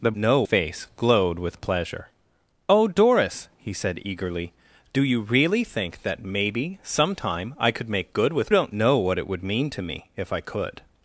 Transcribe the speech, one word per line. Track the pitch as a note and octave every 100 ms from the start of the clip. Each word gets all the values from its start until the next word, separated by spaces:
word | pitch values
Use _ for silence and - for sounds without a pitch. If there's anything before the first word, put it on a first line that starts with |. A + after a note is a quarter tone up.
The | A#2
know | G#2 A2 C#3
face | G#2+ G#2 D#2+ - - -
glowed | A#2 A2+ F2+ E2+
with | F2 -
pleasure. | - F2+ E2+ E2+ - _ _ _ _ _ -
"Oh, | G#3 G#3+
Doris," | F3+ A#3 A#3+ G2 - - _
he | -
said | F#2+ G2 E2+ G2+
eagerly, | F2+ F#2 F2 E2+ _ _ _ _
"do | C3+
you | C#3 A#2+
really | G#2 B2+ D#3+ A3 A#3+
think | - F2+ -
that | G2+ -
maybe, | G2 G2+ G#2 A2+ D#3+ F#3+
sometime, | - - D#3+ G3 G#2+ E2+ G2+ D#3+
I | A#2+
could | A2+ A2+
make | G2+ F2+
good | - A#2+
with | D#3+ G#2+
don't | G3+ D#3
know | G#2 A2+ C#3
what | F#2 F#2
it | F2
would | F#2
mean | F#2+ A2 -
to | -
me | F2+ D#2 - -
if | F#2
I | F2
could." | - G#2+ F2+ - - _